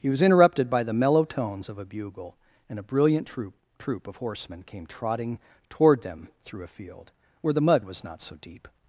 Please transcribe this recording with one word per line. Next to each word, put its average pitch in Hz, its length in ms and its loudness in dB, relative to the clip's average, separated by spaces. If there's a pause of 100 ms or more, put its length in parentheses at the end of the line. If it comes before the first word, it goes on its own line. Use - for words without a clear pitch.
He 139 80 -2
was 135 140 2
interrupted 175 440 6
by 123 160 0
the 110 100 -4
mellow 139 300 4
tones 104 460 -6
of 104 80 -14
a 101 80 -12
bugle, 95 500 -12 (320)
and 104 120 -10
a 101 40 -12
brilliant 151 440 2
troop 101 260 -10 (240)
troop - 300 -8
of 101 80 -14
horsemen 104 480 -10
came 92 240 -16
trotting 117 500 -6 (320)
toward 151 320 6
them 80 280 -12 (140)
through 95 200 -16
a 87 40 -14
field, 90 440 -20 (300)
where 156 120 -2
the 147 80 0
mud 151 240 4
was 92 180 -12
not 82 200 -14
so - 140 -14
deep. - 340 -20 (180)